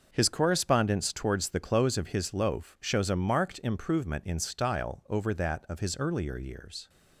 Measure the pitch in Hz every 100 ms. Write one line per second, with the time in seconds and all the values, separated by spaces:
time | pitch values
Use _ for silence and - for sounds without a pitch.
0 | _ - 117 - 160 180 - 123 107 101
1 | - - 110 101 - 87 - 113 127 110
2 | 85 104 87 98 107 65 - - - 113
3 | 98 90 95 131 185 - 123 107 - 160
4 | 101 73 87 82 - - 123 95 60 -
5 | - 107 107 90 85 78 - 85 98 -
6 | 147 160 76 64 65 62 - - - _
7 | _ _